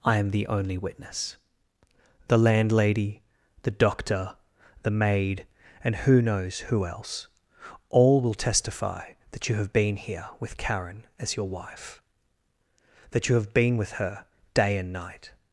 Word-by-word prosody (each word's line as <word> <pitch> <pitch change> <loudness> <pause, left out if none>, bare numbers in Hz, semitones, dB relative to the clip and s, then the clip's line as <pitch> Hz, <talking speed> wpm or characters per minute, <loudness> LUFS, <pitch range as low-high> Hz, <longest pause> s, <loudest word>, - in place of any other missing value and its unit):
I 115 -2 +4
am 100 -1 0
the 105 -1 -1
only 95 -3 -2
witness; - - -7 0.9
the 120 - +6
landlady, 110 -2 +3 0.4
the - - -1
doctor, 95 -3 0 0.5
the 110 - 0
maid, 100 -2 +1 0.4
and 115 - 0
who 130 +2 +6
knows 95 -5 -2
who 105 -5 -1
else, 85 - -8 0.6
all 130 +3 +7
will 120 -3 0
testify 105 - -1 0.2
that - - -6
you 120 - +1
have 105 -1 -4
been 105 -3 +2
here 95 - -9
with - - -10
Karen 95 +5 -5
as - - -3
your 105 -2 -4
wife, 95 -2 -12 1.1
that - - 0
you 125 - +4
have 115 -2 0
been 120 0 +4
with 105 -4 -4
her - - -5 0.3
day 100 0 +3
and 90 -1 -6
night. 90 -2 -12
105 Hz, 145 wpm, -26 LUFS, 95-115 Hz, 1.1 s, all